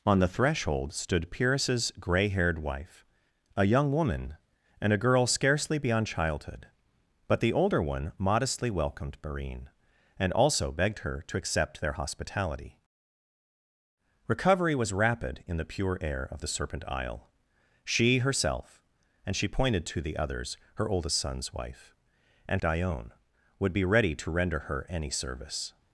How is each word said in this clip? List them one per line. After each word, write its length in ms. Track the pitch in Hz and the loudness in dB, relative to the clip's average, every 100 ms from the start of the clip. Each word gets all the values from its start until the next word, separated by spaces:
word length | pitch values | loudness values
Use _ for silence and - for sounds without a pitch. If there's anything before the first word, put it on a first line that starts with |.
On 140 | 104 98 | 6 6
the 100 | 87 | 4
threshold 640 | - 131 160 85 69 69 | 4 0 2 -2 -2 -4
stood 360 | - - 87 82 | -8 0 0 0
Pyrrhus's 600 | - 127 139 - 123 - - | 0 2 2 0 0 -2 -6
grey 280 | - 90 101 | 0 2 2
haired 300 | 95 87 80 | 2 2 0
wife, 480 | 76 69 - - _ _ _ _ _ | -4 -6 -10 -18 _ _ _ _ _
a 120 | - 98 | 2 4
young 240 | 123 143 | 4 4
woman, 440 | 143 151 67 64 - _ _ _ _ | 2 0 -2 -6 -12 _ _ _ _
and 100 | 104 | 2
a 120 | 104 | 4
girl 240 | 120 127 123 | 4 4 4
scarcely 500 | - 135 147 - 156 | 2 2 2 0 -2
beyond 300 | 135 113 107 | 2 0 0
childhood; 580 | - 80 71 - - - _ _ _ _ _ - | 0 0 -2 -8 -14 -18 _ _ _ _ _ 0
but 120 | 107 | 2
the 140 | 117 | 4
older 300 | 131 196 170 | 2 2 2
one 280 | 78 67 73 - | 0 -2 -4 -2
modestly 540 | 95 110 131 - 123 | 2 2 0 -2 -2
welcomed 500 | 92 73 - 73 - | 0 -2 -2 -10 -8
Barine, 460 | 76 71 69 64 64 _ _ _ _ - | -8 -6 -6 -10 -14 _ _ _ _ -2
and 160 | 95 | 0
also 380 | - 143 - 71 | 4 4 4 -2
begged 280 | 76 98 104 | 0 0 0
her 240 | 73 67 - | -6 -6 -4
to 100 | 95 | -6
accept 440 | - 87 78 - | -2 0 0 -2
their 120 | 76 | -4
hospitality. 880 | 73 73 - - 104 92 67 - _ _ _ _ _ _ _ _ _ _ _ _ _ _ _ - | -2 -6 -6 -6 -4 -2 -4 -10 _ _ _ _ _ _ _ _ _ _ _ _ _ _ _ -4
Recovery 480 | 113 185 190 170 | 2 4 4 4
was 200 | 139 107 | 2 0
rapid 500 | 95 113 120 64 64 - | 4 4 2 -4 -8 -4
in 120 | 85 | -4
the 80 | 78 | -4
pure 320 | - 95 90 | -2 -2 -2
air 300 | 80 67 67 | -4 -4 -6
of 80 | 71 | -8
the 80 | 85 | -6
Serpent 380 | - 71 73 - | -6 -6 -6 -6
Isle. 400 | 65 62 57 _ _ _ _ _ _ | -6 -6 -8 _ _ _ _ _ _
She 360 | - - 120 127 | -4 2 4 4
herself, 600 | 131 131 76 64 - - _ _ _ _ - | 2 0 0 -2 -6 -20 _ _ _ _ -6
and 100 | 98 | -2
she 140 | 101 | -2
pointed 360 | - 131 98 82 | 0 2 0 -2
to 140 | 87 | -6
the 140 | 78 73 | -6 -4
others 400 | 71 62 - - _ - | -4 -4 -8 -12 _ -6
her 120 | 110 | -2
oldest 300 | 92 78 - | 0 0 -2
son's 340 | 73 65 62 | -2 -6 -8
wife, 420 | - 60 - - _ _ _ _ _ - | -8 -10 -12 -20 _ _ _ _ _ -6
and 140 | 92 | -2
Dione, 520 | 85 80 90 71 55 _ _ _ _ _ | 0 0 0 -4 -8 _ _ _ _ _
would 140 | 95 | 0
be 120 | 92 | 2
ready 300 | 90 110 113 | 4 4 4
to 160 | - - | 0 -2
render 300 | 85 90 76 | 0 0 -2
her 260 | - 69 - | -4 -6 -4
any 220 | 87 73 | -6 -4
service. 640 | - 65 64 67 - - _ _ | -6 -6 -10 -10 -10 -10 _ _